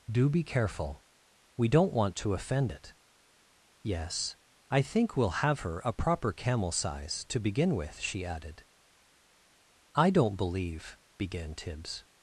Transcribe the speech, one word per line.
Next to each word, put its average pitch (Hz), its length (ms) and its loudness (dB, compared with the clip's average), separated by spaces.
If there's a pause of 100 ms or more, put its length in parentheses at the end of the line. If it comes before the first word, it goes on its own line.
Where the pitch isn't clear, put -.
"Do 123 200 4
be 165 140 2
careful, 87 600 -2 (540)
we 117 100 4
don't 160 260 6
want 101 240 2
to 104 160 0
offend 131 380 0
it." - 260 -12 (880)
"Yes, 85 540 -4 (340)
I 135 120 4
think 226 340 0
we'll 110 240 2
have 147 200 2
her 85 200 -4
a 117 120 -2
proper 160 400 0
camel 113 380 0
size, 73 580 -6
to 117 120 -2
begin 127 340 2
with," 76 240 -4
she - 260 -6
added. 82 400 -10 (1300)
"I 165 160 6
don't 117 260 4
believe" 87 640 -4 (180)
began 85 380 -6
Tibbs. - 500 -10 (180)